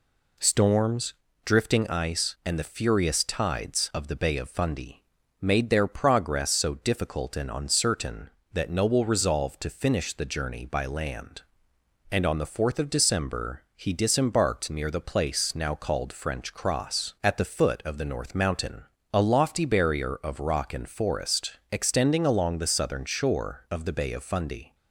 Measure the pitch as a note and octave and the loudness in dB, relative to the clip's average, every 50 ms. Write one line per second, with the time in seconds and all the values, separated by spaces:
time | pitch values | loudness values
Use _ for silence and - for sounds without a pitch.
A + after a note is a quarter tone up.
0 | _ _ _ _ _ _ _ _ - - - - G#2 G2+ G#2 G#2+ A2 A2 A#2 A#2+ | _ _ _ _ _ _ _ _ -2 2 4 6 6 6 6 4 4 2 0 -2
1 | - - - _ _ _ _ _ _ - G#2+ A2 - - B2 A2+ A2 - F2+ E2+ | -4 -6 -10 _ _ _ _ _ _ 4 4 4 6 6 2 2 2 2 -2 -2
2 | E2 E2 E2+ - - - - _ _ F#2 F2 D#2+ D2+ - - - A2 A#2 A2 G2+ | -2 -2 -2 -2 -4 -4 -6 _ _ -2 -2 -2 -4 -6 -6 0 2 4 4 4
3 | F2+ D#2 C#2+ - - - - - A2 F#2 C#2 A#1 - - - - - - - - | 4 2 2 0 -2 -2 -2 -2 -2 -2 -2 -4 -6 -4 -4 -4 -4 -2 -4 -8
4 | D2 D2 D2+ - E2+ D#2+ D2 C2+ B1 - - - F2+ E2 D2 C2 B1+ A#1+ - _ | -6 -6 -4 -2 0 0 0 -2 -6 -6 -2 -2 -2 -2 -2 -6 -8 -14 -16 _
5 | _ _ _ _ _ _ _ _ - F#2+ G2 A2 A#2+ A2 A#2 G#2 G2+ G2 _ - | _ _ _ _ _ _ _ _ 2 4 4 4 4 4 4 4 4 2 _ 2
6 | - C#3+ B2+ A2+ E2+ D2+ D2 C#2 C#2 - - - - D#2+ C#2+ C#2 _ - - - | 4 4 4 4 2 0 -2 -2 0 0 0 0 0 -2 -4 -2 _ -2 0 0
7 | - - - D2 C2 C2+ - D2+ C#2 B1+ A1+ C2+ C#2+ C#2 - - - A#2+ A2 - | -4 -6 -4 -6 -6 -6 -6 -6 -6 -6 -6 -6 -2 0 0 2 2 2 0 0
8 | - B1+ A1 G#1+ - - _ _ _ _ - F2+ D#2 - E2+ F#2 G2 A2 A#2+ B2 | -4 -8 -8 -10 -14 -16 _ _ _ _ -4 -4 -2 0 2 2 2 4 4 4
9 | A#2 A2 A2+ F#2+ F#2+ F2+ D#2 D2 C#2+ C#2 - _ - - - - - C3+ C3 F#2 | 4 4 2 2 2 2 2 2 0 -4 -6 _ -8 -8 -6 0 0 2 2 2
10 | - - - - D2+ C#2 - D2+ C2+ B1+ A#1+ A#1+ B1 C2+ - C#2+ C2+ C2 C#2 D#2 | -2 -4 -6 -6 -6 -4 -4 -4 -4 -4 -6 -10 -10 -4 -4 -4 -4 -2 -4 -4
11 | D#2 D2+ B1 - - - - - - _ _ _ _ _ _ _ _ _ _ _ | -4 -4 -6 -8 -12 -14 -18 -20 -20 _ _ _ _ _ _ _ _ _ _ _
12 | _ - G#2 G2 F2 E2 D#2 D2+ D2+ - - - A2 B2 A#2+ - D3+ C#3 - - | _ -2 0 2 2 2 2 0 -2 -6 -2 0 0 0 2 -2 -4 -2 0 2
13 | - - A2+ E2+ D2 C2 B1 A#1+ A#1 A#1+ B1+ - _ _ _ _ - G2+ F2 E2+ | 2 2 2 0 -2 -2 -4 -4 -6 -6 -8 -12 _ _ _ _ -4 -4 0 0
14 | A2 A2 - - C3+ A#2+ G#2 B2 F#2 C2+ - - - - D#2+ D#2 D2+ D#2 D2+ F2 | 0 0 2 2 2 2 4 4 2 2 0 -4 -8 -8 -4 -4 -4 -2 -4 -4
15 | - - - G#2+ E2 C#2 - - - - - D#2+ D#2+ D2+ D2+ - - - D#2 C2 | -6 -2 -2 0 0 0 -2 -2 -4 -2 -2 -4 -2 -4 -4 -4 -2 -2 -2 -2
16 | B1+ C2+ - - - D#2+ C2 B1+ - - _ - - G2 E2 C2 - - - - | -2 -6 -10 -6 -6 -6 -6 -6 -10 -12 _ -4 -2 -2 -2 -2 -4 -4 -6 -6
17 | - - - _ - G2+ - - F#2 - - - E3 F#2+ B1 - - D#2 D2+ D2 | -6 -6 -10 _ 0 0 2 0 -4 -4 2 2 2 2 2 0 -6 -8 -6 -4
18 | D#2 C#2+ C2+ A#1+ A#1+ - - F#2+ F#2+ F#2+ F2+ - - - - - - _ _ _ | -4 -4 -4 -6 -8 -6 -2 0 2 2 0 -2 -6 -8 -10 -12 -18 _ _ _
19 | _ _ - G2+ G#2 G#2+ A#2 C3+ D3+ - - - E3 C3+ A2+ G2 F2 D#2+ D2+ C#2+ | _ _ 2 4 4 6 4 4 2 2 0 -4 0 2 4 4 4 4 2 0
20 | C2 B1+ C2 - - D#2 C#2+ - C#2+ D#2+ D#2 D2+ C#2+ - - B1+ B1 - - - | -2 -4 -4 -4 -6 -8 -6 -4 -2 0 0 0 0 -4 -8 -8 -8 -10 -6 -4
21 | A2+ G2+ D2+ G1+ - - - - - - - _ _ _ - - - - - C3 | -2 -2 -2 -2 -2 -2 -2 -2 -2 -6 -12 _ _ _ -6 -4 -4 0 2 2
22 | B2+ C#3+ D3+ E3 E3+ D3 A#2+ G2+ F2 E2+ E2+ D#2+ E2 D#2 - - D#2 C2+ C2+ C2+ | 4 4 2 2 2 2 4 4 2 2 0 -2 -2 -2 0 0 -2 -2 -4 -8
23 | C2+ - - - - C3+ G2+ C#2 G#1 G1+ - - _ _ E2+ D#2+ D#2+ F2 D2+ D#2 | -6 -6 -4 0 0 2 2 0 -2 -6 -10 -14 _ _ -6 -4 -4 -4 -2 -2
24 | D2 C2 A#1+ B1 - - G2 F#2 E2 C#2+ C#2 A#1 - _ _ _ _ _ | -2 -2 -4 -8 -6 -4 -2 -2 -2 -4 -6 -10 -12 _ _ _ _ _